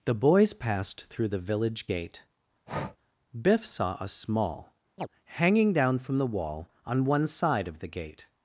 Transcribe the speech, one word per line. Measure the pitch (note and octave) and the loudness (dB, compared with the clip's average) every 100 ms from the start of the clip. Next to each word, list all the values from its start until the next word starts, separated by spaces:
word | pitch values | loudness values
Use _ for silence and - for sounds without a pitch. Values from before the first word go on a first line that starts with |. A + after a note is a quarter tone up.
The | - | -2
boys | A2+ C3 F#3 G#3 | 2 6 6 4
passed | - A#2 G2 G2 - | 2 -2 -2 -2 -6
through | - - A2 | -8 -4 -2
the | G2 | -2
village | F2+ G#2+ A2+ A2+ | -2 0 0 -4
gate. | - F2+ E2+ - _ _ _ _ - - - - _ _ _ | -4 -4 -6 -14 _ _ _ _ -8 -6 -6 -12 _ _ _
Biff | A#2 C#3+ A3 - | -2 2 2 0
saw | - F#2 F#2 | -4 -4 -4
a | G2 | -8
small, | - - A2 F#2+ C#2 - _ _ - E3+ _ | -8 -2 0 0 -4 -14 _ _ -10 -10 _
hanging | _ - E3+ A3 G#3+ | _ 0 4 4 4
down | E3 C3 B2+ | 4 2 2
from | C3 C3+ | 0 -2
the | C3 | 0
wall | G#2 D#2 D#2 E2+ _ | -2 -4 -6 -10 _
on | - B2+ C3 | -2 0 2
one | D3 D3+ | 2 0
side | - E3 A#2+ F2 | 0 0 0 -4
of | D#2 | -8
the | F2 | -10
gate. | F2 D#2 - - _ | -8 -10 -14 -20 _